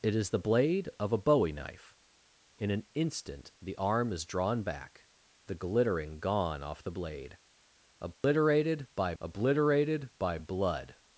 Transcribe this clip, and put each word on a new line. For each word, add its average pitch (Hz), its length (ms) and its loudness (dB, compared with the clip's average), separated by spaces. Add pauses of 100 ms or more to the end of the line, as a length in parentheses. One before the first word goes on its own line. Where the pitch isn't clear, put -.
It 107 120 2
is 110 160 0
the 107 80 2
blade 143 500 2 (100)
of 104 140 0
a 113 40 2
bowie 101 340 4
knife. - 440 -12 (600)
In 202 140 -2
an 104 240 -2
instant 151 560 -6 (100)
the 90 140 -6
arm 110 360 0
is 82 140 -4
drawn 101 380 0
back, 73 420 -8 (400)
the - 80 -6
glittering 90 680 0
gone 87 440 0
off 73 180 -8
the 95 100 -8
blade, 78 460 -8 (640)
obliterated 151 960 2
by 90 240 0
obliterated 143 1000 2
by 87 180 0
blood! 85 600 -2 (220)